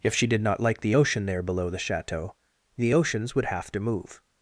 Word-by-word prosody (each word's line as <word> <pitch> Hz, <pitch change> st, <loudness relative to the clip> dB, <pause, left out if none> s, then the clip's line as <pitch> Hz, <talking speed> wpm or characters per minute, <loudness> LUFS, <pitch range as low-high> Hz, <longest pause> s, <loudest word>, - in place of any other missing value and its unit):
If -, -, +2 dB
she 120 Hz, -, +4 dB
did 115 Hz, -2 st, +2 dB
not 105 Hz, -2 st, +1 dB
like 115 Hz, -1 st, +1 dB
the 110 Hz, +4 st, +3 dB
ocean 135 Hz, -8 st, +4 dB
there 90 Hz, -2 st, -2 dB
below 90 Hz, -1 st, -2 dB
the 95 Hz, -, -6 dB
chateau, -, -, -4 dB, 0.4 s
the 120 Hz, +3 st, +2 dB
oceans 125 Hz, -6 st, +2 dB
would 135 Hz, -3 st, +1 dB
have -, -, -5 dB
to 105 Hz, -, -3 dB
move! 110 Hz, -3 st, -5 dB
110 Hz, 230 wpm, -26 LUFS, 95-120 Hz, 0.4 s, she